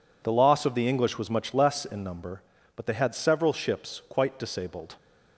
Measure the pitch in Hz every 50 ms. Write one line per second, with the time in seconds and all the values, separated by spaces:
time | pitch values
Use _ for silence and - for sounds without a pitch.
0 | _ _ _ _ - 110 113 120 127 139 147 143 - 143 120 123 117 123 135 131
1 | 123 110 - - 110 98 113 110 - - - 131 143 143 - - - - 104 104
2 | 98 95 87 87 87 87 92 98 _ _ _ _ _ _ _ - - - 110 104
3 | 139 120 - - - 160 156 147 165 156 - - - - 101 - - - - -
4 | - _ - - 135 135 - - 117 - - - 90 87 - 87 80 80 - _
5 | _ _ _ _ _ _ _